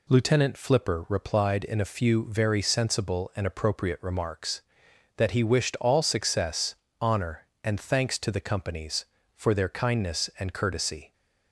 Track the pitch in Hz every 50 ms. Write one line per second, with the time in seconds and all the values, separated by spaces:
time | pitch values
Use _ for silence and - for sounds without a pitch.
0 | _ - 131 127 - - 151 147 139 131 110 - - - 135 120 - - 87 82
1 | 85 - 101 98 _ - - 107 101 101 101 101 - - - 107 98 - - -
2 | 123 117 113 113 113 113 104 107 110 110 107 104 95 - - 120 117 110 - -
3 | 101 90 90 90 92 - _ - 101 92 - - - 107 101 - - 90 87 -
4 | - 92 90 90 85 82 80 _ - - - - _ _ _ _ _ _ _ _
5 | _ _ _ - 117 104 - 120 117 107 123 127 - - - - - 120 131 160
6 | 156 - - 113 - - - - 87 80 80 - - - - _ _ _ _ _
7 | 117 113 110 104 90 85 82 - _ _ _ _ - 110 104 98 - - 143 131
8 | 131 123 - - - 120 101 98 - - 110 95 - 92 82 82 78 78 - -
9 | - _ _ _ _ _ _ _ - 120 107 101 95 87 - - - 120 120 117
10 | 101 87 80 - - - _ - 98 92 - - - 98 - - - - - 76
11 | - _ _ _ _ _ _ _ _ _